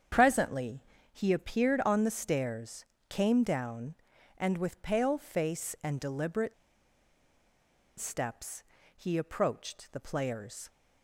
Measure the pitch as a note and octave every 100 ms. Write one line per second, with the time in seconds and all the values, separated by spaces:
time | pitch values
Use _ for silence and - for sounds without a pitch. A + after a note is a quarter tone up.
0 | _ - C4 A3+ - C3+ B2 C3+ - -
1 | _ - G3 F3 - A3+ B3 C4+ G#3 G#3
2 | A3 - - C#3+ B2 A2+ A2+ - - _
3 | _ - G3+ B3 A3 C#3+ A#2+ A#2 B2 E3
4 | _ _ - _ F#3 F3+ F3+ - - G#3+
5 | C4 D4 - F3+ D#3+ E3 - - D3+ C#3+
6 | C#3+ C#3 E3 G#3+ A3+ _ _ _ _ _
7 | _ _ _ _ _ _ _ _ _ -
8 | - - A#2+ - - - _ _ - _
9 | F3+ E3 D#3 - F3+ A2 - - - C#3
10 | - D3+ C3 A2+ G#2 - - _ _ _